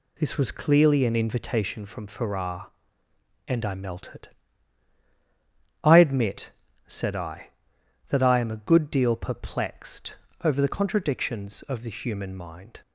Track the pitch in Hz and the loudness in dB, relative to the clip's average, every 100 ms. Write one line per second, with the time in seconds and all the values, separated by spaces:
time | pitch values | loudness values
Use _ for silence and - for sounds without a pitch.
0 | _ _ 143 - 123 - - 147 151 147 | _ _ -4 0 -2 -2 2 4 6 4
1 | 120 117 113 120 - 120 104 - 101 - | 2 2 0 -2 -2 -2 -2 -6 -10 -12
2 | 104 - 110 98 90 90 - _ _ _ | -12 -6 -4 -2 -4 -6 -12 _ _ _
3 | _ _ _ _ - 123 107 95 95 87 | _ _ _ _ -6 -2 -2 -4 -6 -8
4 | - - - _ _ _ _ _ _ _ | -10 -16 -20 _ _ _ _ _ _ _
5 | _ _ _ _ _ _ _ _ 151 165 | _ _ _ _ _ _ _ _ 8 10
6 | 160 135 110 - - _ _ _ _ - | 8 4 0 -4 -14 _ _ _ _ -4
7 | 107 95 85 80 - _ _ _ _ _ | -4 -4 -6 -8 -16 _ _ _ _ _
8 | _ 135 127 123 117 110 - 165 151 135 | _ 2 4 2 0 -6 4 4 4 0
9 | 120 113 - - - - 107 - - - | 2 0 -4 -6 -6 -4 -4 -6 -10 -10
10 | - - _ - 160 139 139 - 196 214 | -10 -16 _ -4 -2 0 0 0 0 0
11 | 165 131 - 110 101 - - 120 117 - | -2 -2 -4 -6 -6 -8 -6 -6 -6 -6
12 | 120 101 95 95 85 82 107 - _ | -6 -4 -6 -8 -10 -14 -16 -20 _